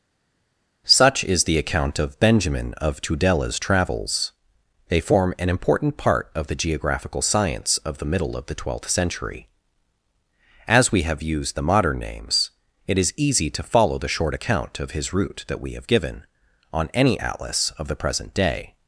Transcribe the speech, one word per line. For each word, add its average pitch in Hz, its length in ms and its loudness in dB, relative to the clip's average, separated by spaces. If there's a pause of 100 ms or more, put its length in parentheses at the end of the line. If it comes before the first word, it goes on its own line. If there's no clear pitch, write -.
(880)
Such - 360 6
is 90 220 2
the 80 120 2
account 71 400 0
of 73 220 -4
Benjamin 82 560 2
of 76 260 -2
Tudela's 78 560 0
travels; 78 760 -2 (560)
they 85 100 2
form 92 400 2
an 90 100 0
important - 480 0
part 64 380 0
of 78 100 -2
the - 80 -4
geographical 73 720 -2
science 85 560 0
of 76 180 -6
the 76 140 -4
middle 71 260 -2
of 62 80 -8
the - 80 -8
twelfth - 340 -6
century. 82 600 -4 (1200)
As 123 240 6
we 95 100 4
have 78 220 -2
used 76 320 -2
the 73 120 -2
modern 87 300 4
names, 55 540 -4 (340)
it 92 140 2
is - 180 0
easy 135 320 0
to - 140 -8
follow 92 340 2
the 71 160 -4
short 76 220 0
account - 480 -4
of 67 100 -6
his 76 220 -6
route 92 340 -2
that - 140 -6
we 67 100 -8
have 60 160 -12
given, 73 380 0 (500)
on 80 220 -2
any 127 260 4
atlas - 580 -6
of 73 120 -8
the 76 100 -4
present 71 340 -4
day. 80 420 0 (140)